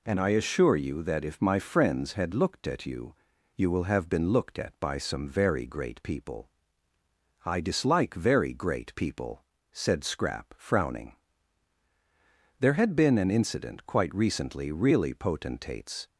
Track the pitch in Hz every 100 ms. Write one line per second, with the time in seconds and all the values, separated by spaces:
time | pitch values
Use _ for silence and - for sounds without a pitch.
0 | - 98 95 107 - - 175 82 67 73
1 | 82 78 76 - 98 98 - 175 120 65
2 | 71 - 85 110 185 - - 64 67 62
3 | 62 - _ _ _ - 92 90 90 101
4 | 82 85 85 98 - - - _ 71 71
5 | - 69 71 80 98 71 60 73 62 57
6 | - 73 - 57 - _ _ _ _ _
7 | _ _ _ _ 87 87 85 - 127 175
8 | 135 92 92 135 71 64 90 65 - -
9 | 76 - 62 57 _ _ _ - - 82
10 | - - 82 53 - - - 110 73 58
11 | 58 _ _ _ _ _ _ _ _ _
12 | _ _ _ _ _ _ 127 147 226 151
13 | 151 117 95 110 107 - 60 - - 120
14 | 87 95 110 - 65 69 71 78 131 131
15 | 73 62 101 78 69 60 - 57 - -
16 | -